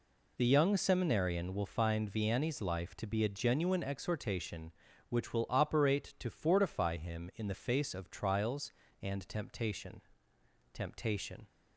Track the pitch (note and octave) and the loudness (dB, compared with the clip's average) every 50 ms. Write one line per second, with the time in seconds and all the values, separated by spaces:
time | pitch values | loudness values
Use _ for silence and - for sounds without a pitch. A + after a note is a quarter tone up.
0 | _ _ _ _ _ _ _ - B2 A#2+ C3 C#3+ D#3+ G3 G#3 F#3 - - F#3 F3+ | _ _ _ _ _ _ _ 0 4 6 6 6 6 6 2 2 4 4 4 4
1 | F#3 E3 A#2+ G2+ F#2 F2+ F2 E2+ F2 F#2 F#2+ G2+ G2+ - - - A2+ A2 A2 G#2+ | 4 2 4 4 2 2 2 0 -2 -2 -2 -2 -4 -2 0 2 2 2 2 2
2 | G#2+ G2+ G2+ A2 G#2+ G#2+ A2+ C3 D3+ D#3+ D3+ - G#2+ F2+ E2+ E2+ E2+ - - - | 0 0 0 0 2 2 2 2 0 -2 -2 -2 -2 0 0 0 -2 -6 -6 -8
3 | - G#2 A2+ A2 A2 G#2 G2+ - - A#2 B2 D3 E3+ F3+ F#3 F3+ C#3+ C3 C#3+ - | -6 -2 0 0 0 0 0 0 2 2 2 4 2 2 0 0 0 -4 -4 -4
4 | - - F3 D3 - A2+ G2 F2+ - - F2 E2 D#2+ E2 - _ - - - - | -2 -2 -2 -2 0 -2 -2 -2 -2 -6 -8 -8 -8 -10 -12 _ -20 -20 -20 -20
5 | _ _ A#2+ A#2+ A#2 - - A#2 A#2 - B2 C3 D3+ - - D3+ D3 C#3 C#3 C#3+ | _ _ -2 -2 -2 0 -2 -2 0 2 2 2 2 4 2 2 4 4 2 0
6 | - - - - - A#2 - - - D#3 F3+ G3 G3 - - - F2+ E2+ E2+ E2 | -2 -8 -18 -8 -8 -8 -8 -2 0 2 4 4 2 0 0 0 0 0 0 -2
7 | D#2+ F2 E2+ E2 E2+ F#2 _ - A2 G2+ F#2+ - - - A#2+ C#3 C#3+ - - F#2+ | -4 -6 -6 -6 -8 -8 _ -6 -4 -4 -4 -4 -2 0 0 0 0 -2 -6 -8
8 | F#2 - - - - G2 F#2+ G2+ G#2 A#2 C3+ D3 - - _ _ _ _ _ _ | -10 -10 -8 -4 0 0 2 2 0 -2 -2 -4 -8 -10 _ _ _ _ _ _
9 | - G2 G2 G2 F2+ - - G#2+ G#2 G#2 - - A#2 A2 G2+ - - F#2 - - | -4 -4 -4 -4 -6 -4 -6 -6 -6 -6 -6 -4 -2 -2 -2 -4 -10 -12 -14 -14
10 | _ _ - _ _ _ _ _ _ _ _ _ _ _ - - G#2 F#2+ - - | _ _ -20 _ _ _ _ _ _ _ _ _ _ _ -8 -6 -6 -6 -6 -4
11 | - A2+ G#2 G2 - - F#2+ F#2 G#2+ - _ _ _ _ _ | -2 -2 -2 -2 -4 -8 -10 -12 -14 -18 _ _ _ _ _